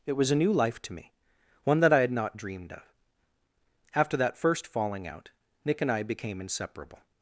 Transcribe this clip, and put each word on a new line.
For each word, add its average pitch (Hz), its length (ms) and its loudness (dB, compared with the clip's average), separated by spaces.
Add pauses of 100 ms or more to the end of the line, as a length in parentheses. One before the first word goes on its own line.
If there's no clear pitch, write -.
It 143 80 -4
was 135 180 2
a 147 40 4
new 165 160 2
life 117 320 0
to - 100 -12
me, - 200 -16 (500)
one 151 160 4
that 160 140 8
I 139 60 6
had 123 120 2
not 110 260 -4
dreamed 95 340 -10
of. - 100 -16 (1120)
After 147 240 2
that 127 200 0
first 165 300 0
falling 101 420 -4
out, 76 220 -14 (340)
Nick 151 180 -2
and 139 80 0
I 107 120 0
became 107 380 -6
inseparable. - 600 -10 (220)